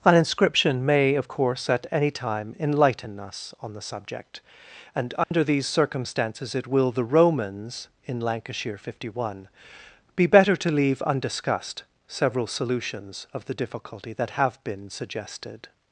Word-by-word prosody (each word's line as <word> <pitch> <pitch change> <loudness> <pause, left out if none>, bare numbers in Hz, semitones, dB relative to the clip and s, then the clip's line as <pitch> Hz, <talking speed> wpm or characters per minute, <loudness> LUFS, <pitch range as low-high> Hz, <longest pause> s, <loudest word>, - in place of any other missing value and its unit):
An 175 -3 +8
inscription 160 -5 +4
may, 140 -1 +5
of 140 -3 -1
course, 125 -3 -2
at 125 - +1
any 145 -2 +2
time 110 -3 -6
enlighten 140 -9 +2
us 100 -2 -11
on - - -10
the - - -13
subject, - - -10 0.6
and 125 -2 -3
under 170 -1 +2
these 145 -3 +1
circumstances 135 -4 -2
it 130 -1 -3
will 130 -1 +3
THE 125 +1 -1
ROMANS 120 -6 +2 0.2
IN 120 -4 -6
LANCASHIRE 115 -1 -5
fifty 120 +3 -8
one 100 -3 -8 0.7
be 180 - +5
better 195 0 +8
to 170 0 -1
leave 140 -2 +2
undiscussed 140 -4 -3 0.2
several 125 -3 -1
solutions 115 -6 -5
of - - -9
the - - -6
difficulty - - -9
that - - -4
have - - 0
been 100 0 -9
suggested. - - -10
130 Hz, 145 wpm, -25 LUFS, 115-145 Hz, 0.7 s, An